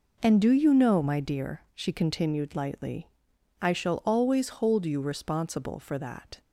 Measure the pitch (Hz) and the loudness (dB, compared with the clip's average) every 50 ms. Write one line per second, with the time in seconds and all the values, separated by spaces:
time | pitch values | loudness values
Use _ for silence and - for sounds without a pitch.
0 | _ _ _ _ - 226 214 202 202 233 262 269 302 311 277 262 262 240 202 175 | _ _ _ _ 2 4 4 6 6 4 4 6 6 6 6 6 6 6 4 4
1 | 143 139 147 147 143 - 147 135 135 - - - _ _ _ - - - - - | 2 0 -2 -2 -2 -4 -4 -4 -4 -8 -10 -12 _ _ _ -6 -6 -6 -2 0
2 | 170 160 - - 170 156 151 147 147 147 - 147 139 139 - _ 139 135 120 - | -2 -2 0 -2 -2 -2 0 -2 -4 -6 -6 -6 -6 -6 -8 _ -10 -8 -8 -10
3 | - _ _ _ _ _ _ _ _ _ _ _ - 180 175 - - 185 170 - | -12 _ _ _ _ _ _ _ _ _ _ _ -2 -2 -2 -2 -2 -4 -4 -2
4 | _ 214 220 233 247 254 269 269 254 - - - 226 226 226 214 175 160 143 143 | _ 0 0 2 2 2 0 0 -2 -4 -6 -2 0 2 2 2 0 -2 -4 -2
5 | 135 143 143 - - - 156 160 165 160 - 143 131 - - - - - 147 139 | -4 -4 -6 -6 -6 -6 -4 -4 -4 -4 -6 -8 -8 -8 -10 -12 -10 -8 -8 -8
6 | 151 123 117 - - _ - - _ _ | -8 -10 -12 -14 -16 _ -20 -20 _ _